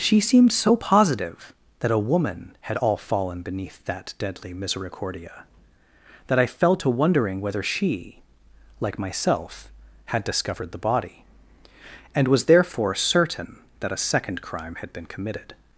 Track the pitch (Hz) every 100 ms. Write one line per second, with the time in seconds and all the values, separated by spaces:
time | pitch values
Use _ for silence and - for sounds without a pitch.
0 | - 214 - 247 247 - 214 226 - 202
1 | 196 110 85 - - _ _ _ 117 110
2 | 104 175 131 85 90 - - 110 117 101
3 | - 101 92 90 90 95 95 - - 92
4 | - - 101 92 95 90 98 95 92 -
5 | 95 90 85 - - - _ _ _ _
6 | - - - 127 123 - 175 185 139 120
7 | 160 160 104 95 101 101 - - 196 98
8 | 101 - _ _ - - - - 107 -
9 | 95 - - 101 87 - - - - -
10 | - 113 - - - 92 87 92 107 123
11 | 92 - - - - - - - - -
12 | - 147 127 131 - 170 175 - 101 95
13 | - 175 170 - 85 - - - 98 95
14 | - 139 - 90 - 85 82 87 - 87
15 | 82 - 101 90 - - _